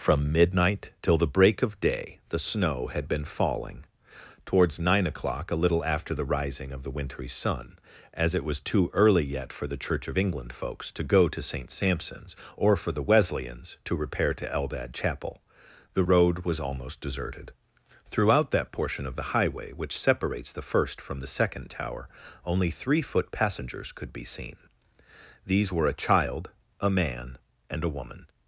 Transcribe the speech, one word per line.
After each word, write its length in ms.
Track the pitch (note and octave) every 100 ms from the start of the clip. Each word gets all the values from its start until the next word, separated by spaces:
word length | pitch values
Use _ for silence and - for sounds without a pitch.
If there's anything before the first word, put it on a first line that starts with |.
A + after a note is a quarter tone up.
| -
From 240 | D2+ D2
midnight 640 | D#2+ F2 F#2 F2+ G2+ - _
till 160 | - E2
the 160 | D#2
break 260 | F#2+ F#2+ F2
of 180 | A2 -
day 400 | D#2+ B1 - - _
the 100 | E2
snow 480 | - G#2+ E2+ C2 B1+
had 200 | - C#2+
been 160 | D2+
falling. 600 | D2+ - E2+ A1+ A1 G1+ - _ _ - - - -
Towards 320 | F#2+ F2 -
nine 260 | E2+ G2+
o'clock, 460 | E2+ - C2+ B1+ E2+
a 100 | E2
little 240 | F2 E2
after 300 | D#2+ D#2 -
the 100 | D2
rising 460 | C#2 D2 C#2+ - C2+
of 100 | C2+
the 80 | C2+
wintry 380 | C#2 C#2 - B1+
sun, 500 | - A2 C2+ A#1 - _ - -
as 220 | - E2
it 100 | F2
was 160 | D2 D2
too 300 | - G#2 F2
early 300 | - G#2+ F#2
yet 300 | C#2+ C#2 C2
for 140 | - C#2
the 100 | C#2
Church 300 | - D#2 -
of 100 | C#2
England 360 | G2+ C#2 A#1+
folks 360 | - A#1+ A1+ -
to 100 | -
go 260 | D2 G2 E2+
to 140 | -
Saint 260 | - C#2 B1+
Sampson's, 680 | - F#2+ F2 - - - - - -
or 180 | G2+
for 160 | A#2 -
the 120 | D2
Wesleyans 760 | C#2+ A2 G2 C#2+ A#1+ A#1+ E2+ -
to 120 | -
repair 380 | E2 D2 - D2+
to 160 | C#2 -
Eldad 420 | D2 C#2 B1+ B1
Chapel, 520 | - E2+ C#2 - - _ _ - - _
the 100 | -
road 440 | F2+ F2+ F2 F2
was 160 | F2+ D#2
almost 400 | C2+ C2+ B1+ -
deserted. 500 | C#2 B1+ A#1 - - - _ _ _ - -
Throughout 460 | - G#2 C3 D3+
that 180 | F2+ C#2
portion 340 | - D2 -
of 120 | C2+ C2
the 180 | -
highway 380 | A#2+ F2+ C2 A1+
which 260 | D2+ D#2 -
separates 540 | - C3 D2+ B1 B1
the 100 | -
first 380 | - G#2+ D2 -
from 180 | - C#2
the 80 | C2+
second 440 | - A2 C2 B1+
tower, 380 | - A#1 A#1+ A#1+ - - -
only 260 | E2+ F#2 F2
three 320 | - - D#3+
foot 300 | C#3+ F#2 -
passengers 580 | - G#2+ - B1+ - -
could 220 | - A#1+
be 120 | A#1
seen. 300 | A#1+ - A#1 - _ _ _ _ _ - - -
These 280 | - G2 G2+
were 160 | F2 D2+
a 120 | C#2
child, 520 | - F#2+ C2+ C#2+ F#2 _ _ _
a 100 | G2+
man, 480 | F#2+ D#2 A#1+ B1+ C2 _ _ _
and 140 | D#2
a 100 | E2
woman. 360 | C#2+ A1+ - - _